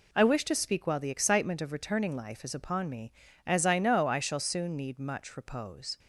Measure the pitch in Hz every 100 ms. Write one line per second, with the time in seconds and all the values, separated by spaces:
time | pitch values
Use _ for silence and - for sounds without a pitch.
0 | _ - 220 294 - 320 - 190 - 147
1 | 139 131 - 208 180 165 151 147 - 214
2 | 202 131 107 110 123 143 - 180 175 120
3 | 113 _ - - - 180 175 180 214 226
4 | 147 135 - 147 - 180 175 156 135 131
5 | 139 135 - - - 127 104 73 - -